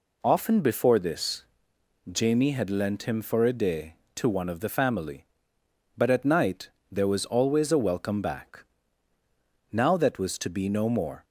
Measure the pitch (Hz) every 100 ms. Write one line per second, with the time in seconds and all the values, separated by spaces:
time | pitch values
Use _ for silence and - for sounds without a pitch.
0 | _ _ 120 165 - 226 143 - 127 113
1 | 87 73 - - _ _ _ _ _ _
2 | - 90 113 117 139 131 98 98 101 101
3 | - 110 - 113 117 123 98 80 78 -
4 | _ - 123 95 90 85 104 - 135 104
5 | 78 69 _ _ _ _ _ _ _ -
6 | 120 123 139 165 110 90 - _ _ 95
7 | 98 98 - 117 135 151 147 160 101 90
8 | - 104 92 67 - - _ _ _ _
9 | _ _ _ _ _ _ _ 107 135 180
10 | 143 - 92 - - 90 95 104 113 117
11 | 78 67 _